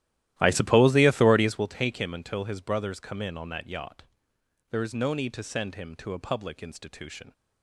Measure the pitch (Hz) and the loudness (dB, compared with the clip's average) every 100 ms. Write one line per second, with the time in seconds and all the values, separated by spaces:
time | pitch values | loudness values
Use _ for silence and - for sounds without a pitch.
0 | _ _ _ _ 92 - - 113 131 139 | _ _ _ _ 4 4 4 6 8 6
1 | 143 - 113 110 110 - 104 - 123 - | 4 6 6 6 2 -2 -8 -4 -6 -4
2 | 92 85 85 104 98 98 98 107 101 92 | -8 -8 -8 -8 -6 -8 -4 -4 -4 -10
3 | - 101 101 82 82 80 - 87 69 - | -12 -8 -8 -8 -10 -12 -10 -10 -12 -16
4 | _ _ _ _ _ _ _ 113 113 117 | _ _ _ _ _ _ _ -4 -4 -2
5 | 131 151 127 - 107 117 101 92 85 82 | -2 -2 -6 -8 -6 -6 -6 -8 -12 -12
6 | - 92 - - 95 78 85 - 80 - | -10 -10 -6 -6 -6 -12 -14 -14 -18 -14
7 | 73 - - _ _ _ | -14 -14 -18 _ _ _